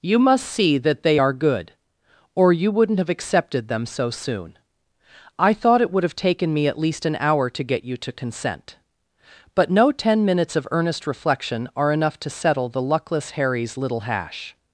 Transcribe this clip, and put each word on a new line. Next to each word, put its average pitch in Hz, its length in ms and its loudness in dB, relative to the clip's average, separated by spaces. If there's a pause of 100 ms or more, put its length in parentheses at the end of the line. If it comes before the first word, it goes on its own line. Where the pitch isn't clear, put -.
"You 196 140 2
must 262 300 4
see 156 320 2
that 147 240 0
they 151 160 4
are 135 160 4
good, 127 400 -2 (600)
or 180 200 4
you 185 180 0
wouldn't 214 280 2
have 175 100 -2
accepted 151 580 -2
them 117 180 -4
so 120 240 -4
soon. 98 480 -8 (800)
I 196 140 4
thought 233 300 2
it 208 100 0
would 185 120 0
have 165 120 -2
taken 175 380 0
me 147 140 2
at 139 120 -2
least 160 260 -2
an 156 120 -2
hour 143 320 0
to 143 140 -8
get 123 200 -2
you 123 140 -8
to - 140 -10
consent. - 680 -8 (760)
But 180 140 2
no 226 220 4
ten 220 320 2
minutes 180 320 0
of 135 160 -2
earnest 165 340 -2
reflection 127 680 -4
are 147 160 2
enough 156 280 0
to 147 100 -8
settle 135 400 0
the 127 120 -4
luckless 151 500 -2
Harry's 127 440 -2
little 123 260 -4
hash. 104 540 -8 (180)